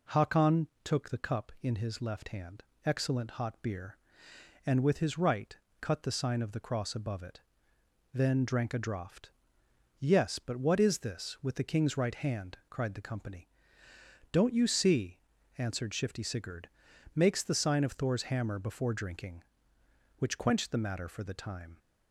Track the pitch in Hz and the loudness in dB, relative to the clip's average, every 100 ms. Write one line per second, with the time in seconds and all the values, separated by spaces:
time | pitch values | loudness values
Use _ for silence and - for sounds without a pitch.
0 | - 151 151 165 156 165 156 _ - 151 | 0 2 4 6 6 4 2 _ -2 -2
1 | - - - 120 - - 131 110 117 107 | -2 -8 -2 -4 -4 -6 -2 -2 -2 -4
2 | 117 104 - 113 87 101 - _ 151 - | -6 -6 -8 -10 -10 -14 -20 _ -2 -2
3 | - 127 113 - 117 - 120 92 95 - | 0 -2 -4 -6 -6 -4 -6 -4 -8 -16
4 | _ _ - - - - - 127 139 143 | _ _ -20 -20 -20 -8 2 4 4 2
5 | 156 156 175 110 107 - _ _ - 156 | -2 2 2 2 -4 -18 _ _ -2 -2
6 | - - 127 120 110 113 - 117 101 117 | 0 -2 0 0 -2 -6 -4 -4 -2 -6
7 | 107 98 90 - _ _ _ _ _ _ | -6 -6 -8 -16 _ _ _ _ _ _
8 | _ 123 131 131 123 127 117 120 113 95 | _ 0 2 4 2 2 0 -2 -2 -6
9 | 87 - - _ _ _ _ _ _ _ | -8 -16 -20 _ _ _ _ _ _ _
10 | 135 185 117 - - 123 139 190 214 160 | 4 4 4 -4 -6 0 2 6 4 4
11 | 113 87 - - 131 - 131 160 151 135 | -6 -8 -10 -6 -4 -4 0 2 2 2
12 | 120 - 147 113 92 - _ - 113 98 | -2 -2 -4 -4 -6 -14 _ -4 -4 -4
13 | - 110 - 90 - _ _ _ - - | -8 -8 -8 -14 -16 _ _ _ -20 -20
14 | - - - 160 240 233 240 - 190 143 | -20 -20 0 2 4 4 2 4 4 4
15 | 90 - _ _ _ - 120 - 113 - | 0 -12 _ _ _ -4 -4 -2 -4 -2
16 | 127 - 107 120 95 87 - _ _ - | -4 -4 -4 -4 -6 -12 -14 _ _ -20
17 | - 151 180 - - 160 156 147 139 - | -6 4 4 4 -2 0 2 2 2 0
18 | 131 123 - 131 117 101 104 - 123 110 | 0 0 0 -2 0 -2 -6 -2 -2 -2
19 | 98 85 98 85 _ _ _ _ _ _ | -4 -8 -10 -12 _ _ _ _ _ _
20 | _ _ 131 - - 233 - 120 104 92 | _ _ -4 2 4 2 2 -2 -2 -4
21 | 87 - 98 95 107 92 82 82 _ _ | -6 -8 -8 -8 -8 -10 -12 -20 _ _
22 | _ | _